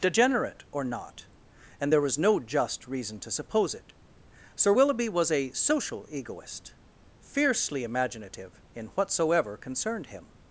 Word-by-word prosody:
Degenerate 235 +7 +3
or 145 -1 -3
not 120 -2 -8 0.5
(and 145 +2 0
there 150 -1 +6
was 140 -1 +1
no 210 +6 +4
just 120 +1 -2
reason 120 -5 -6
to - - -10
suppose - - 0
it) - - -17 0.6
Sir 200 - +5
Willoughby 250 0 +4
was 170 -4 +1
a 135 -4 0
social 290 - +1
Egoist, - - -10 0.4
fiercely 255 - +1
imaginative 115 -6 -5
in 115 -2 -10
whatsoever 165 - +1
concerned 215 - -4
him. - - -17
145 Hz, 135 wpm, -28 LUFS, -, 0.6 s, there